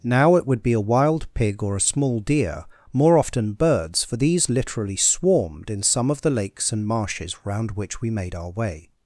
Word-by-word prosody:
Now 135 +8 +5
it 175 - +1
would 130 -6 -1
be 120 - +2
a 110 - +1
wild 135 +9 +1
pig 105 -4 -2
or 100 -1 -3
a 100 - -4
small 130 +3 +2
deer, 100 - -2 0.3
more 160 +5 +5
often 115 -6 -2
birds, 100 - +1
for 120 - -7
these 160 +5 +2
literally 115 -5 -3
swarmed 115 - +2
in 100 -2 -7
some 120 +3 +3
of 145 -1 -2
the 160 - +1
lakes 105 -3 -2
and 105 -1 -4
marshes 105 -5 -5
round 105 +2 -5
which 100 -3 -8
we 115 - -3
made 95 -5 -6
our 85 -1 -10
way. 90 -5 -7
115 Hz, 205 wpm, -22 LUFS, 100-135 Hz, 0.3 s, Now